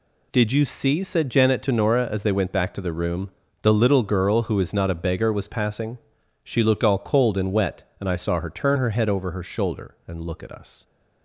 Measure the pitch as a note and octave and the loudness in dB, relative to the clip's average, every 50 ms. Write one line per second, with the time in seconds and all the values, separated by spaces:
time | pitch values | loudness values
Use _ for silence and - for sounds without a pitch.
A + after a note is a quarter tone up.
0 | _ _ _ _ _ _ - B2 A#2+ G#2+ B2+ C#3+ D3 - - - - C3+ C#3 F3 | _ _ _ _ _ _ 2 2 2 4 2 0 0 0 -2 -2 -2 0 0 0
1 | F#3+ - - E3+ D#3 C3 - C3+ C3 C3 C3 A2+ - - A#2+ A2+ G#2+ G#2+ A2+ B2 | -4 -2 -2 -2 -2 2 2 4 4 4 2 0 -2 -2 0 2 2 2 2 0
2 | B2 - - G#2 G2 G#2+ G2 G2 F#2 F#2 - F#2+ F2+ F#2 - - F2+ F2 D#2+ E2 | 0 -2 -4 -2 0 0 2 2 0 0 0 -2 -2 -2 -4 -6 -4 -4 -2 -2
3 | E2+ E2+ F2 F2 F#2+ G2 _ _ _ _ _ _ - A2 G#2+ G#2+ A#2 B2 C#3+ C3 | -2 -2 -2 -4 -6 -8 _ _ _ _ _ _ 2 2 4 6 4 4 4 2
4 | A2+ G2 G#2+ F#2+ F#2+ G2+ G#2+ A#2 A2+ - A2 G2+ F#2 - - G2+ G2 F#2+ F2+ E2 | 2 2 0 2 2 2 2 0 0 0 0 0 0 0 0 0 0 0 -2 0
5 | F2 F#2 F#2 F#2 A2+ A2+ G#2+ G#2 F#2+ - - A2+ G#2+ G#2+ G#2 - A2+ A2 A#2+ A#2+ | 0 -2 0 0 0 0 0 -2 -4 -4 -6 -4 -4 -4 -4 -6 -6 -8 -8 -12
6 | _ _ _ _ _ _ _ _ _ - - A#2+ A2 A2 G#2+ - - G#2+ G2 G2 | _ _ _ _ _ _ _ _ _ -4 0 2 4 4 2 4 4 2 2 2
7 | - - - C#3 B2+ A2+ F#2 F#2+ F#2 F#2+ F#2+ G#2+ G2 D#2+ - - - _ _ _ | 0 0 2 4 4 4 2 0 -2 0 2 0 0 0 -2 -8 -20 _ _ _
8 | G2 F#2+ F2+ F2 - - F#2 D#2+ D#2+ D#2+ - - - C#3 C#3+ C3+ C3 A#2 G2 B2 | -4 -2 -2 -2 0 -2 -2 -2 -2 -4 -8 -4 -2 0 0 0 0 0 0 0
9 | A2+ G#2 G2+ F#2+ F#2 F2+ E2 F#2 E2+ - - - G2+ F2+ D2+ - - - _ _ | 0 0 0 -2 -2 -4 -6 -6 -8 -8 -4 -2 -2 -2 -2 -6 -10 -16 _ _
10 | _ - F2 E2 E2 E2+ D#2+ - - - - - E2 - - - - _ _ _ | _ -10 -8 -8 -6 -6 -8 -8 -10 -16 -16 -16 -16 -18 -18 -18 -20 _ _ _
11 | _ _ _ _ | _ _ _ _